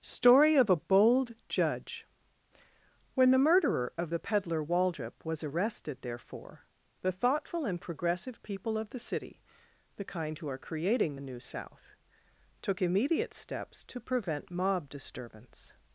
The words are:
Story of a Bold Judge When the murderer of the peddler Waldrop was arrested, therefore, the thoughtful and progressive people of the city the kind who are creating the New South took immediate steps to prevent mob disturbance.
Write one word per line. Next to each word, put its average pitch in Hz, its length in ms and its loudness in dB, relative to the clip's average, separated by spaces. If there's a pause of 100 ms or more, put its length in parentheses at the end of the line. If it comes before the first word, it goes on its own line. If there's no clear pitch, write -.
Story 285 520 6
of 254 120 6
a 185 80 6
Bold 226 580 4 (140)
Judge 135 600 -2 (1040)
When 254 160 6
the 262 80 6
murderer 269 640 4
of 170 100 -4
the 165 100 -2
peddler 170 460 -2
Waldrop 170 640 -2
was 160 180 -4
arrested, 156 600 -4
therefore, 120 600 -8 (380)
the 185 100 0
thoughtful 285 540 -2
and 175 160 -2
progressive 175 600 -4
people 214 360 -4
of 214 140 -6
the 247 80 -8
city - 420 -6 (540)
the 196 80 -8
kind 156 340 -4
who 160 80 -8
are 135 100 -4
creating 165 600 0
the 139 80 -8
New 127 180 -8
South - 560 -12 (640)
took - 220 -2
immediate 202 520 0
steps - 520 -8
to - 160 -10
prevent 180 500 -4
mob 180 380 0
disturbance. 123 840 -12 (240)